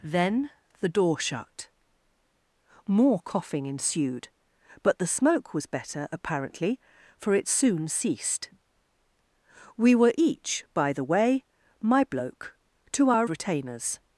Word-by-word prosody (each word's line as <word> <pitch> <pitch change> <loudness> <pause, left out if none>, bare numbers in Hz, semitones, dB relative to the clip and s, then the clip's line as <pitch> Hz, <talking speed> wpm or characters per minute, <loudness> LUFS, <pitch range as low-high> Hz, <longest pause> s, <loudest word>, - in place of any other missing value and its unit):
Then 185 - 0 0.3
the 190 - -1
door 170 -4 +2
shut. - - -6 1.2
More 220 +2 +5
coughing 160 -7 -5
ensued, 135 -2 -2 0.5
but - - +3
the 185 - -2
smoke 290 - +2
was 150 -4 -4
better, 145 -1 -7
apparently, 160 - -4 0.4
for 205 -2 +1
it 200 - 0
soon 185 - +3
ceased. - - -1 1.3
We 240 +2 +7
were 235 0 +6
each, 315 -3 0
by 145 -4 +1
the 140 -1 -4
way, 225 - +2 0.4
"my 255 +5 +4
bloke" 275 - -8 0.4
to 275 -3 +5
our 230 -1 +4
retainers. 140 - -4
190 Hz, 120 wpm, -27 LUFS, 155-245 Hz, 1.3 s, We